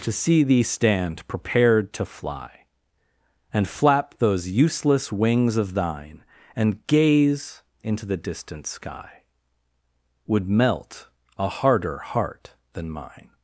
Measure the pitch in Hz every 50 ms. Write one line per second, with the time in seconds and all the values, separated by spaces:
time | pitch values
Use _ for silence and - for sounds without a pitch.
0 | - 123 110 - - 160 165 160 143 131 131 123 117 - - - 120 110 104 92
1 | 90 85 85 - - - - 90 - - - 120 120 120 113 110 104 95 - -
2 | 101 - - - - 73 71 67 62 62 - _ _ _ _ _ _ _ _ _
3 | _ _ _ _ _ _ _ _ _ _ - 107 101 - - - 151 147 139 143
4 | 139 - - _ 123 107 98 90 87 92 92 117 151 165 - - - 147 139 131
5 | - - 107 98 110 113 117 120 123 117 107 113 107 95 92 98 90 85 76 73
6 | 73 76 78 - _ _ _ - - _ - 117 110 110 101 - _ - 151 151
7 | 156 156 147 147 147 143 143 139 - - - - _ _ _ _ - 110 107 101
8 | - 98 95 82 - - 82 - - - 80 78 71 - - - - - 67 69
9 | - - - - _ _ _ _ _ _ _ _ _ _ _ _ _ _ _ _
10 | _ _ _ _ _ - 110 104 92 92 101 110 123 123 95 76 - _ - -
11 | - _ _ _ _ _ _ - 98 95 - - - 135 127 101 85 82 71 69
12 | - - - 120 98 - - _ _ - _ _ _ _ _ - 82 80 78 76
13 | 67 - - - - _ _ _